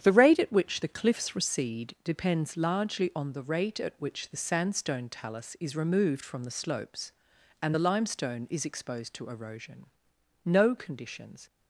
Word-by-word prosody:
The 195 - +9
rate 270 - +10
at 370 - +2
which 195 -4 +2
the 160 - -2
cliffs 225 +9 +1
recede 120 -10 -1
depends 165 -1 0
largely 185 +2 0
on 140 -2 -4
the 140 0 -8
rate 175 +9 -1
at - - -5
which 140 -2 -6
the 150 - -14
sandstone 165 -8 -1
talus 115 -1 -10
is 155 -4 -5
removed 160 -2 +2
from 130 -2 -8
the 125 - -8
slopes - - -5 0.5
and 155 0 +1
the 160 - +3
limestone 170 - 0
is 165 -4 -2
exposed 120 -5 -7
to 120 0 -10
erosion. 110 - -12 0.6
No 205 +8 +6
conditions - - -12
160 Hz, 160 wpm, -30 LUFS, 125-190 Hz, 0.6 s, rate